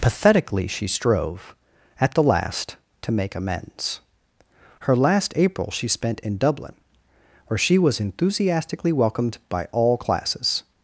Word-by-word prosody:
Pathetically 125 - +3
she - - -4
strove, - - -1 0.5
at - - +1
the - - +5
last, - - 0 0.3
to - - -4
make 100 -3 -2
amends. 95 -2 -5 0.8
Her 130 - +2
last 185 +10 +3
April 185 +4 +1
she 120 - -3
spent 115 -1 -1
in 105 -2 -5
Dublin, 145 +3 -1 0.7
where 110 - -2
she 180 +8 +5
was 150 -11 +3
enthusiastically 170 - -1
welcomed 120 -2 0
by 90 -1 -3
all 120 +1 +3
classes. 115 - -1
120 Hz, 135 wpm, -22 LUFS, 110-170 Hz, 0.8 s, the